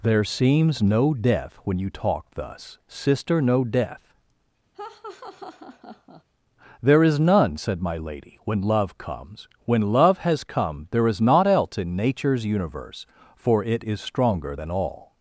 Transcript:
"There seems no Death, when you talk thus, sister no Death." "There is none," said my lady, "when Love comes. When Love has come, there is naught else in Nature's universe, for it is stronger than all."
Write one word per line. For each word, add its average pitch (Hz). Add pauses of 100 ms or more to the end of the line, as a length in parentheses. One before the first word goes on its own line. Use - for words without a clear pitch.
"There 107
seems 143
no 113
Death, 104
when 95
you 95
talk -
thus, -
sister -
no 127
Death." 120 (2750)
"There 147
is 151
none," 160
said 92
my 85
lady, 78
"when 104
Love 104
comes. 71 (180)
When 110
Love 165
has 165
come, 78
there 117
is 110
naught 151
else 185
in 87
Nature's 127
universe, 85 (300)
for 110
it 113
is 107
stronger 85
than 78
all." 87